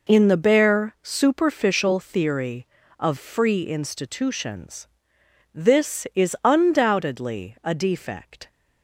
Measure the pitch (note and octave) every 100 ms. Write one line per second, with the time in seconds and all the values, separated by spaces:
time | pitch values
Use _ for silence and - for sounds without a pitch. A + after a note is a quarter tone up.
0 | - G#3+ G3+ F3+ G#3+ G#3+ G#3+ G#3 G#3+ _
1 | - - C#4 C4 D#4 - G3+ - G3 F#3
2 | - G3 D3+ C#3 B2+ A#2+ - _ _ _
3 | D#3+ C3+ - - A3+ G3+ - D3+ C#3+ -
4 | C#3 - C3+ - A#2+ G2+ - - - _
5 | _ _ _ _ _ D#3 F3 C#4+ D4 -
6 | - - F#3 - A#3 D#4 F4 D4+ A#3 G3+
7 | D#3 B2+ B2 A2 F#2 A2+ - D#3+ F#3+ F3
8 | - F#2 - - - _ _ _